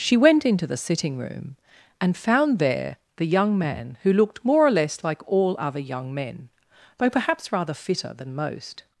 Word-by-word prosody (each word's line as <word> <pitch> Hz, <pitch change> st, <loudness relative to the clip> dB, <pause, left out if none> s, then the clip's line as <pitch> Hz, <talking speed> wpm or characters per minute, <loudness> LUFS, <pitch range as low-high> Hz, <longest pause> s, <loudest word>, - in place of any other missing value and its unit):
She 245 Hz, -, +4 dB
went 305 Hz, +2 st, +7 dB
into 190 Hz, -8 st, +2 dB
the 140 Hz, -, -5 dB
sitting 165 Hz, 0 st, -2 dB
room 135 Hz, +3 st, -11 dB, 0.4 s
and 180 Hz, -2 st, +1 dB
found 250 Hz, +7 st, +3 dB
there 70 Hz, -, -1 dB, 0.2 s
the 165 Hz, -, -1 dB
young 195 Hz, +4 st, +3 dB
man 130 Hz, -, -4 dB
who 195 Hz, -, +3 dB
looked 210 Hz, +3 st, +2 dB
more 300 Hz, +5 st, +5 dB
or 290 Hz, -, +5 dB
less 155 Hz, -5 st, 0 dB
like 160 Hz, -2 st, -3 dB
all 190 Hz, -1 st, +2 dB
other 145 Hz, -1 st, -4 dB
young 130 Hz, -1 st, -8 dB
men, 135 Hz, -3 st, -9 dB, 0.5 s
though 250 Hz, 0 st, +2 dB
perhaps 325 Hz, +5 st, -1 dB
rather 175 Hz, -7 st, -2 dB
fitter 185 Hz, +5 st, -4 dB
than 130 Hz, 0 st, -13 dB
most. 150 Hz, +2 st, -8 dB
175 Hz, 185 wpm, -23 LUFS, 140-225 Hz, 0.5 s, went